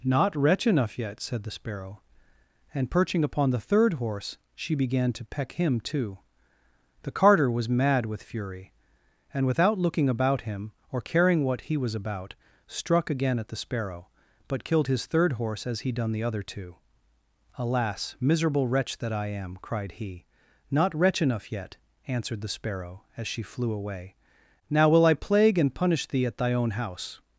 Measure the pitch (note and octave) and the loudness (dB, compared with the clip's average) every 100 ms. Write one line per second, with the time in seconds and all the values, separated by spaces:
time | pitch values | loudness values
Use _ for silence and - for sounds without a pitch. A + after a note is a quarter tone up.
0 | C3 C3 F#3+ D3+ C#3+ F#3+ A#3 E3 A2+ - | 2 2 2 2 4 4 4 2 2 -2
1 | A2 G#2 - A#2+ G#2 - A#2 G2+ F#2+ G#2 | -8 -8 -6 -6 -6 -10 -8 -8 -10 -16
2 | _ _ _ _ _ _ _ C#3+ B2+ F3+ | _ _ _ _ _ _ _ -4 0 2
3 | F3+ F3 D3+ - C3+ B2 - G#3 A3+ D3+ | 2 2 0 2 2 0 2 2 4 0
4 | A#2 G2+ - - _ - - D3 C3 B2+ | -4 -4 -10 -16 _ -14 -4 -2 0 2
5 | B2 - - - C3+ - F3 A#2+ - D3 | 0 -2 -8 -8 -6 -2 0 0 -2 -4
6 | A2 F#2+ _ _ _ _ _ _ _ _ | -4 -8 _ _ _ _ _ _ _ _
7 | - - G3 F#3+ C3 A#2 A#2 B2 C#3 C3+ | -10 4 6 8 4 2 0 2 4 2
8 | A2 G#2+ - A2+ G2 F#2 F#2+ _ _ _ | 0 -8 -8 -8 -8 -10 -16 _ _ _
9 | _ _ _ C#3 C3 B2+ F#3 G#3 F3 E3 | _ _ _ -2 0 4 2 4 0 2
10 | C3+ A#2+ C3 C#3 A2+ G2 G#2+ _ _ B2+ | 0 2 0 0 -4 -8 -8 _ _ -8
11 | - E3 F3+ E3+ C3+ B2 - D3+ B2 G#2+ | 0 2 4 4 0 -2 -2 -2 -2 -4
12 | G#2 G2+ F#2+ - _ _ _ - - E3+ | -6 -8 -10 -16 _ _ _ -12 0 0
13 | - C#3 C3+ B2 - G#2 - A#2+ G2+ F2 | 2 -2 0 0 -4 -10 -6 -4 -4 -8
14 | - _ _ _ _ C3 - D#3+ C3+ B2+ | -14 _ _ _ _ -6 0 0 2 -2
15 | - D#3+ F3 A#2 A2+ G#2+ B2+ A#2 C3 A#2+ | 0 2 2 0 -4 -4 -6 -4 -4 -2
16 | A2+ A2 A#2 A2 G2 - F2+ F2 _ _ | -2 -2 -2 -4 -6 -10 -12 -16 _ _
17 | _ _ _ _ _ - A#2+ B2+ A2+ G2+ | _ _ _ _ _ -6 -2 0 0 -4
18 | - - B2+ D#3+ D#3+ C#3+ B2+ C3+ C3 - | -10 -2 0 2 2 0 2 0 -2 -6
19 | A#2 G#2+ G#2 G2+ F#2 F#2 - A2 G2 - | -4 -4 -4 -6 -8 -10 -6 -6 -6 -8
20 | G#2 F2+ _ _ _ _ _ C#3 E3+ D#3 | -10 -10 _ _ _ _ _ 0 2 2
21 | F#3 - D3 A2 - G#2 F2+ - _ _ | 2 4 0 0 -6 -10 -10 -18 _ _
22 | - B2 - G#2+ G#2 - A2 F#2+ F2+ F#2 | -6 -6 -4 -6 -6 -6 -6 -6 -8 -14
23 | _ - A2+ - G#2+ - A#2+ G#2+ G2+ F#2+ | _ -10 -8 -6 -8 -4 -2 -2 -6 -8
24 | F#2 _ _ _ _ _ _ D3+ D#3 E3 | -10 _ _ _ _ _ _ 4 6 8
25 | E3 D#3 - G3+ A3 F3+ C#3+ - F3+ E3 | 6 4 2 6 6 6 0 2 0 0
26 | - C3 B2 - B2 B2 A#2+ G#2 A2 F2+ | 0 -2 -2 -2 0 2 0 -2 -6 -8
27 | - - _ | -12 -14 _